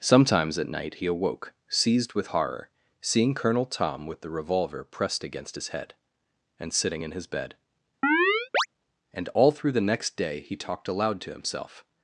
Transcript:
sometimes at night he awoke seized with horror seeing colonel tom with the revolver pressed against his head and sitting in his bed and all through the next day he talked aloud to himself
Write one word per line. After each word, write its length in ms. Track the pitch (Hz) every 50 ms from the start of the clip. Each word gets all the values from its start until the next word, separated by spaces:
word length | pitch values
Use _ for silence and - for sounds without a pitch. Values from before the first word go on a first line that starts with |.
| -
sometimes 540 | - 127 131 139 135 110 85 78 80 78
at 100 | 82 -
night 280 | - 73 76 76 78 -
he 100 | - 92
awoke 480 | 87 87 85 95 85 - - - - _ _ _ _
seized 440 | - - - 113 117 123 117 - -
with 140 | 101 95
horror 440 | - - 82 78 67 62 - - _ _ _ _ _ _ _
seeing 340 | - - - 117 113 131 139
colonel 300 | - - 113 117 123 127
tom 420 | - - - 95 80 69 67 76
with 140 | 78 80 _
the 80 | - 80
revolver 560 | 80 80 78 80 92 92 87 73 73 67 67
pressed 400 | _ - - 104 95 - - -
against 320 | 73 67 73 71 - -
his 140 | 76 - -
head 260 | - 73 - - - _ _ _ _ _ _ _ _ _ _ _ _ _
and 120 | 82 82
sitting 320 | - - - 92 85 78
in 100 | 80 78
his 140 | 80 90 82
bed 300 | _ - 71 65 - - _ _ _ _ _ _ _ _ _ - 294 311 339 359 403 415 453 480 508 - - - _ _ _ _ _ _ _ _ _
and 160 | - - 90 -
all 240 | - 101 127 147
through 180 | 147 - - 147
the 100 | 127 117
next 360 | 101 101 110 - - - _
day 240 | - 92 80 73 73
he 160 | - - 98
talked 320 | - - - 90 - _ -
aloud 320 | 92 98 107 110 104 92
to 100 | - -
himself 540 | 73 73 - - - 67 - - - - - _ _ _